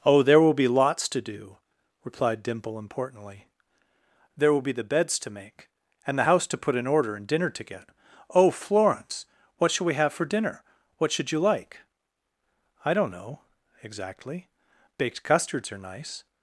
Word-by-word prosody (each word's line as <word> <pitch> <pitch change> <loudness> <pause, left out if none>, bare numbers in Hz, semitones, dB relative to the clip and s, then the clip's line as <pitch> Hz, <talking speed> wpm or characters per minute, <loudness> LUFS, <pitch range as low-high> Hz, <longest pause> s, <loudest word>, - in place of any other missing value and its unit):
"Oh, 140 -1 +7
there 145 +3 +8
will 160 -1 +5
be 135 -3 +3
lots 135 +6 +2
to 130 - -4
do," 105 -3 -15 0.4
replied 110 -2 -3
Dimple, 110 -1 -7
importantly. 105 -3 -11 0.9
"There 150 0 +4
will 145 -2 +1
be 135 - -2
the 120 -3 -6
beds 160 +9 0
to - - -10
make, 100 0 -19 0.4
and 140 0 -3
the - - +3
house 175 +2 +4
to - - -4
put 145 -4 -2
in 125 +1 -3
order, 135 -8 +1
and 100 -1 -15
dinner 160 +2 0
to - - -11
get. - - -17 0.4
Oh, 180 -1 +6
Florence! 210 0 0 0.3
What 170 0 +2
shall 180 - -1
we 165 - +1
have 150 0 +1
for 170 - -4
dinner? 210 +3 -3 0.4
What - - 0
should - - -2
you 155 - -1
like?" 210 +2 -1 1.0
"I - - +1
don't - - +1
know, - - -15 0.4
exactly; 110 - -12 0.5
baked - - -4
custards - - 0
are 100 - -12
nice." 95 0 -12
140 Hz, 175 wpm, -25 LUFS, 110-160 Hz, 1.0 s, there